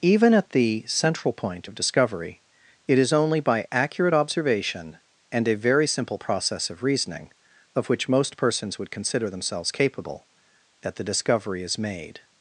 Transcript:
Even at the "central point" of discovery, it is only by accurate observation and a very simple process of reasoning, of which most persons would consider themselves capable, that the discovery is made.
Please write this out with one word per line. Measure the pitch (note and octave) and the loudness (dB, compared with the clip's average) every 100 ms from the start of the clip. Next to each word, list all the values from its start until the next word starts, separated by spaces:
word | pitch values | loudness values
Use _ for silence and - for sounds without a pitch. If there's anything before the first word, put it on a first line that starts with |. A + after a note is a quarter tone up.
Even | F3 G#3 A#3 | 6 6 8
at | A3 - | 6 4
the | C#3 A#2 A2 - | 2 2 0 -4
"central | - D#3+ D#3+ C3+ | 0 0 2 -4
point" | - G#2 F2+ - | -2 -6 -6 -12
of | - | -6
discovery, | A2 - B2 F#2+ E2 - _ _ _ _ - | 0 2 2 -2 -10 -12 _ _ _ _ 2
it | C3 | 4
is | B2+ | 4
only | D#3 D#3 D#3 | 4 2 2
by | C#3+ A2+ - | 2 0 0
accurate | B2 C#3+ - F3+ | -2 -2 0 2
observation | D#3 D3 - D3 G#2+ - F#2 D#2+ D#2 _ _ _ | 2 0 -2 0 0 -2 -8 -14 -16 _ _ _
and | A#2+ A2+ | 0 0
a | |
very | G#2+ A#2+ C#3 D3+ | 2 2 2 2
simple | - A#2 G2+ | -2 -6 -8
process | - F#2+ - G2 - | -4 -4 -4 -6 -8
of | F2 | -4
reasoning, | B2+ C3+ F#2+ D#2 D2+ _ _ _ _ | -2 -2 -4 -10 -14 _ _ _ _
of | C3 - | -4 0
which | A#2+ - | -2 2
most | C3 C3+ - | 2 2 0
persons | B2 - G#2 - | -2 -2 -6 -8
would | G2 | -10
consider | - G2+ B2+ G#2+ | -8 -4 -4 -4
themselves | F#2 - F#2 E2+ | -6 -6 -6 -6
capable, | - C#3 - D#2+ C#2+ _ _ _ _ _ _ | 0 0 0 -10 -12 _ _ _ _ _ _
that | G2 - | -10 -6
the | |
discovery | G2+ G2 - A2+ G#2 F#2 | -4 -2 0 0 0 -8
is | F2+ - | -6 -6
made. | G#2 F#2 D2+ - _ _ | -4 -6 -10 -16 _ _